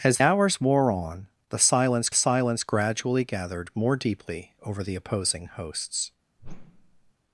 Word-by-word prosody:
As 130 -2 +4
hours 195 0 +4
wore 135 -1 +3
on, 90 0 -7 0.2
the - - -7
silence 125 -2 +5
silence 125 -3 +2
gradually 110 +5 -1
gathered 90 -4 -8
more 115 +5 +1
deeply 100 -8 -7
over 100 -1 -7
the 95 0 -7
opposing 95 0 -2
hosts. - - -6
115 Hz, 125 wpm, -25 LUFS, 95-130 Hz, 0.2 s, silence